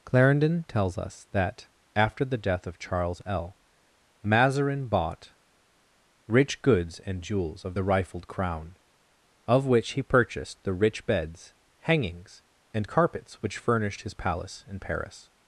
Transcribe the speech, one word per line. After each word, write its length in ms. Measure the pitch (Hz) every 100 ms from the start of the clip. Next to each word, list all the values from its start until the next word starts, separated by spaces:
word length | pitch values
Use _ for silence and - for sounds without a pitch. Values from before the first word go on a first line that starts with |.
Clarendon 600 | - 127 131 147 156 170 -
tells 300 | 110 95 87
us 300 | 92 - -
that, 360 | 101 92 - - _ _
after 300 | 104 110 -
the 120 | 135 127
death 280 | 101 90 -
of 120 | 85
Charles 420 | - 92 87 87
L, 320 | 104 92 85 _ _ _ _ _ _ _
Mazarin 640 | 101 110 135 135 139 139 127
bought" 440 | 101 82 90 - _ _ _ _ _ _ _ _ _ -
rich 340 | 117 143 -
goods 380 | - 98 85 -
and 240 | - 92
jewels 420 | 90 101 82 101
of 100 | 95
the 100 | 92
rifled 440 | 95 95 92 87 -
crown, 500 | - 92 82 80 92 _ _ _ _ _ _ -
of 200 | 131 135
which 260 | 120 -
he 100 | -
purchased 600 | - 127 113 - 67 -
the 100 | -
rich 340 | 90 107 - -
beds, 480 | 101 80 85 - _ _ _
hangings, 640 | - 165 95 87 92 - _ _ _
and 140 | 110 104
carpets 560 | - 170 - - -
which 160 | 107 -
furnished 440 | - 113 104 -
his 120 | 107
palace 500 | - 98 87 90 - -
in 100 | 98
Paris." 520 | - 80 - - - _